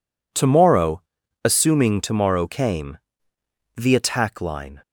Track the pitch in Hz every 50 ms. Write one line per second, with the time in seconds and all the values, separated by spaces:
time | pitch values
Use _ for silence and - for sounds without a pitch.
0 | _ _ _ _ _ _ _ - 143 135 135 160 180 180 143 92 82 80 78 -
1 | _ _ _ _ _ _ _ _ - 113 - - - 160 156 147 131 110 104 98
2 | - - 113 107 101 98 92 90 85 85 - - 135 117 90 80 71 69 69 -
3 | _ _ _ _ _ _ _ _ _ _ _ _ _ _ _ - 117 131 127 120
4 | - - - 127 113 101 _ - - 82 76 71 69 69 71 71 _ _